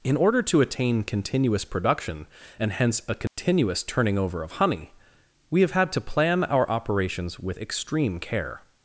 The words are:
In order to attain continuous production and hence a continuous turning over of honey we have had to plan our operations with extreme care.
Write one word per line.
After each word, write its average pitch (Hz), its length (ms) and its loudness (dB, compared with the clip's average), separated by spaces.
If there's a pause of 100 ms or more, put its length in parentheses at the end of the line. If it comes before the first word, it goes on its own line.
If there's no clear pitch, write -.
In 135 140 2
order 214 240 4
to 160 200 4
attain 120 420 2
continuous 107 600 0
production 90 640 -2 (320)
and 107 120 0
hence 117 380 0
a 107 60 -2
continuous - 680 0
turning 107 340 0
over 87 260 -2
of 80 100 -10
honey 113 400 -2 (580)
we 175 120 2
have 180 100 4
had 185 220 0
to 131 80 0
plan 170 420 0
our - 260 2
operations 95 720 -2
with 92 200 -6
extreme 120 600 -4
care. 73 420 -6 (240)